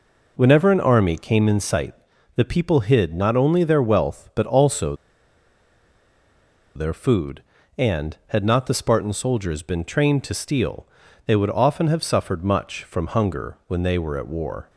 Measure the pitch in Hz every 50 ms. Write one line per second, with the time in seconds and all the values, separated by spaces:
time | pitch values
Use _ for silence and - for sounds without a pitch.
0 | _ _ _ _ _ _ _ - 127 123 143 156 165 196 196 185 - 127 123 113
1 | 98 87 82 - - - 110 110 107 107 104 101 - - - 80 69 - - _
2 | _ _ _ _ _ _ _ - 120 - - 175 170 - 170 139 98 104 139 120
3 | 92 78 80 85 98 107 113 127 135 147 170 180 175 151 160 147 123 110 107 92
4 | 71 71 - - - - _ - 110 - 123 131 143 139 - - - 73 71 -
5 | _ _ _ _ _ _ _ _ _ _ _ _ _ _ _ _ _ _ _ _
6 | _ _ _ _ _ _ _ _ _ _ _ _ _ _ _ 67 76 80 85 -
7 | - 139 120 95 76 69 67 - _ _ _ _ _ _ _ - 131 113 90 76
8 | 76 78 - _ _ _ - 107 98 107 117 127 123 - 127 - - - 117 104
9 | 90 104 98 - - 127 127 110 98 87 78 78 - - 90 82 82 - - 151
10 | 147 147 143 139 - - 104 - - - 151 131 101 69 50 - - _ _ _
11 | - - - _ _ - 113 104 101 101 - 104 120 143 - - 170 151 160 165
12 | - - - 101 - - 98 82 87 98 101 92 - - - - - - - 92
13 | 85 80 - 117 107 95 82 65 52 62 - _ _ _ 92 87 90 90 90 90
14 | 82 78 71 69 60 62 80 82 80 64 50 - - _ _